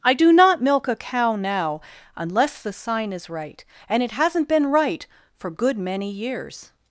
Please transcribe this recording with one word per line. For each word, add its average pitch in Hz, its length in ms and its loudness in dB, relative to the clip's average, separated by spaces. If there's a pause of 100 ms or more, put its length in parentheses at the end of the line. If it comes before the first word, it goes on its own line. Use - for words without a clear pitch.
I 254 100 4
do 320 200 6
not 359 280 6
milk 269 260 2
a 240 80 -2
cow 233 400 -2
now 190 460 -4 (360)
unless 185 440 -2
the 202 120 -8
sign 220 400 -6
is 175 160 -12
right, 156 340 -10 (240)
and 233 140 0
it 240 100 -2
hasn't 311 360 0
been 302 200 2
right 277 380 0 (320)
for 180 140 -8
good 233 260 -2
many 196 320 -6
years. 202 640 -10 (200)